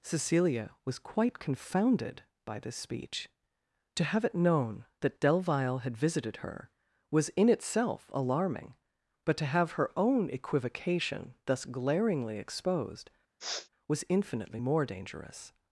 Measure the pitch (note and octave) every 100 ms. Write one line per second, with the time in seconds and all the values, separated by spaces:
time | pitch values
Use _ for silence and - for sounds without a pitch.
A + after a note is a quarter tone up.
0 | - D#3+ - E3 F3+ A#2+ G#2+ - - -
1 | - - A#3 - - C3 - F#3 A#3+ A#3
2 | A#2 - _ _ - A2 A#2 - - A#2+
3 | - - - _ _ _ _ _ _ -
4 | D#3 G#3+ A3+ F3 F3 D#3+ A#2 G#2 - _
5 | C#3 - C#3+ F3 F3+ C#3+ C3 B2+ B2 A2+
6 | D3+ D#3 A2 - - - - _ _ _
7 | _ D#3 D3 - A3+ - - G#3+ A#3 -
8 | - C#3 B2+ C#3+ F#3+ A#2 - - _ _
9 | _ _ - D3+ D3 E3+ E3+ - D3 -
10 | G#3+ C4 F3 C3 - D3 A#2+ - - F3
11 | - G#2 - - - C3 - B2+ B2+ D#3+
12 | A3+ D#3+ A2+ G#2+ - - F#3 F3+ A2 -
13 | - _ _ _ - - - _ - D3+
14 | - F#3 - A#2+ G2 A2+ B2 D#3+ C3 F#2+
15 | F#2+ D2+ - - - _ _